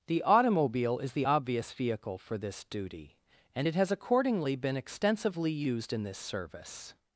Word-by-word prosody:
The 165 0 0
automobile 150 - +5
is 135 -1 -6
the 135 -2 0
obvious 130 -5 +1
vehicle 115 -6 -4
for 110 +3 -7
this 100 -1 -8
duty, 90 -8 -10 0.4
and 135 +6 0
it 165 0 +1
has 195 +1 +3
accordingly 220 - +2
been 135 0 -2
extensively 205 - 0
used 130 -7 -3
in 110 -2 -2
this 95 -2 -8
service. - - -9
135 Hz, 160 wpm, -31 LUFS, 115-170 Hz, 0.4 s, automobile